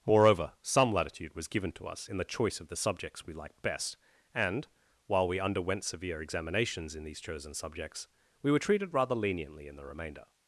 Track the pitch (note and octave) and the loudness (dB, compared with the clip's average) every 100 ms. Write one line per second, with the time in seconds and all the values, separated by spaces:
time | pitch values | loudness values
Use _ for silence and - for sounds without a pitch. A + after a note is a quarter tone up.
0 | - G#2+ G#2+ F2+ D2+ - - C#3 B2+ G2 | 8 10 10 8 0 -6 2 4 6 4
1 | D2+ - D#2+ E2+ D#2+ G#2+ F2+ - F2+ E2 | 0 -4 -10 -10 -4 -2 -2 -6 -10 -10
2 | - G2 F2 - G#2+ - E2+ F2 G#2+ F2+ | -6 -6 -4 0 -2 -2 -10 -2 -2 -2
3 | D#2 - - D#2 D2+ _ A2 D#2 - - | -8 -10 -12 -12 -12 _ -4 -2 -6 -8
4 | _ _ _ B2 G2 A2 - _ _ _ | _ _ _ -2 0 0 -6 _ _ _
5 | - F#2+ F#2 F#2 F#2+ F#2+ F2+ G2 - F2 | 0 2 4 2 0 0 0 -2 -4 -6
6 | F2+ D#2 D#2+ F2+ D#2+ G2 A#2 - D#2+ D#2 | -6 -6 -4 -4 -2 0 0 -2 -8 -8
7 | D#2 D2+ - D#2 D2 D2 D#2+ E2+ D2+ - | -10 -10 -10 -10 -8 -10 -8 -8 -10 -10
8 | - _ _ _ C#3 D3 - G#3 F#3+ D3 | -14 _ _ _ 2 2 4 0 2 0
9 | B2+ A#2+ G2+ F2+ D2 D2+ C#2+ C#2+ C#2 D2 | 2 2 2 0 -4 -12 -14 -14 -12 -8
10 | D#2+ C#2 - _ | -8 -10 -18 _